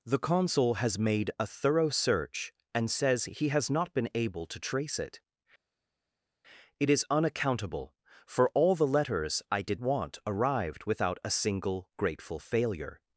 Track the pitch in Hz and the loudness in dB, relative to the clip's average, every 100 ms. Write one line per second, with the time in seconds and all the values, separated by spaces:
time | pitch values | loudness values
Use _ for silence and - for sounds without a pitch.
0 | - 131 - 180 185 - 123 107 120 98 | 0 -2 2 2 2 2 2 2 0 2
1 | 110 107 107 - 110 - 139 160 160 - | 2 2 0 -4 -6 0 2 2 2 2
2 | - 95 71 - - _ _ 117 113 - | 2 2 0 -8 -10 _ _ -2 -2 0
3 | 135 127 - - 151 147 135 147 175 135 | 0 0 -2 -4 0 0 0 -2 0 -2
4 | 117 117 113 87 82 - - 135 151 - | -2 -2 -4 -4 -10 -10 -6 -4 -4 -6
5 | 76 - _ _ _ _ _ _ _ _ | -6 -10 _ _ _ _ _ _ _ _
6 | _ _ _ _ - - - _ 143 143 | _ _ _ _ -20 -20 -20 _ 2 2
7 | - 147 160 - 139 123 95 76 65 _ | 4 2 2 2 0 0 -2 -6 -8 _
8 | _ - _ - 127 139 170 175 143 143 | _ -20 _ 2 4 6 4 4 4 4
9 | 143 92 78 - - 101 98 95 123 135 | 2 -2 -2 -4 -2 -4 -2 -2 0 -2
10 | 78 - - 98 127 131 85 73 - 107 | -4 -6 -4 0 0 0 -2 -6 -4 0
11 | 92 90 - - 110 98 98 95 - - | 0 -2 -4 -2 0 -2 -2 -4 -8 -2
12 | 98 76 - 78 - 117 117 87 69 - | -2 -2 -10 -10 -2 0 0 -4 -8 -12
13 | _ | _